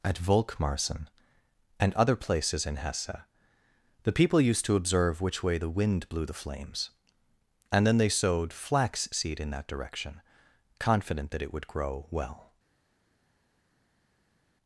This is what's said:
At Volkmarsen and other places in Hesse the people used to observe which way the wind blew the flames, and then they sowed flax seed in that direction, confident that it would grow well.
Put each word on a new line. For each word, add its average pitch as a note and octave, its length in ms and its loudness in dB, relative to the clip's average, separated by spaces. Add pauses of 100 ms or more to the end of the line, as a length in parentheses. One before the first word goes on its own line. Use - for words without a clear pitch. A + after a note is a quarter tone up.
At F#2+ 140 0
Volkmarsen E2 920 0 (680)
and G2 160 2
other A#2 220 2
places D#2+ 500 -2
in D2 120 -6
Hesse - 500 -8 (760)
the G#2+ 100 0
people E3 260 6
used A#2+ 240 4
to G2+ 140 4
observe F2 420 2
which F#2 240 -2
way F2 140 0
the E2 100 -2
wind F#2+ 400 0
blew D#2+ 180 -4
the D#2 140 -10
flames, C#2 520 -8 (760)
and G2+ 160 4
then A2+ 120 6
they A2 100 6
sowed E2+ 460 2
flax - 580 -2
seed - 300 -4
in D2+ 80 -4
that C#2 180 -8
direction, C#2+ 540 -10 (580)
confident F2+ 520 0
that D2 100 -4
it C#2+ 100 -6
would D2+ 160 -8
grow C#2 420 -4
well. C#2+ 440 -6 (2000)